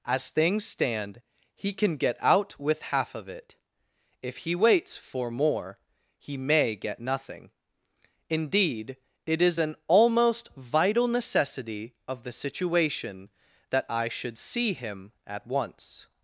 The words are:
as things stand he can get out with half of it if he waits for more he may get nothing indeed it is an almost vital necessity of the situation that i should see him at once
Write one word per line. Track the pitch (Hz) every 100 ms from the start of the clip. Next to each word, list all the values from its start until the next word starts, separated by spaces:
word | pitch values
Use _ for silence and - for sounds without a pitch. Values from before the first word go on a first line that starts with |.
as | - 131 -
things | - 165 208
stand | - - 139 110 104 107 _ _ _
he | _ 196
can | 202 202 143
get | 131 -
out | 127 180 196 -
with | 143 156
half | - 139 123
of | 113 95
it | 90 - - _ _ _ _ _ _
if | 123 -
he | 165
waits | 175 226 190 - -
for | - 131 123
more | 120 151 113 92 101 _ _ _ _
he | - 135
may | 131 156 123
get | 104 107 -
nothing | 120 135 - 85 95 _ _ _ _ _ _ _ _
indeed | 160 156 202 180 113 110 127 _ _ -
it | 160
is | 180 165
an | 156 151 -
almost | 185 233 226 240 226 -
vital | - 123 151 185 214 240
necessity | 240 - 180 139 - 113 107 117 _ -
of | 131
the | 123
situation | - 143 - 180 170 156 - 113 95 98 _ _ _ _
that | 131 -
i | 117 117
should | - 123 117
see | - 240 240
him | 175 117 98 98 _
at | - 104 117
once | 135 104 - - - - _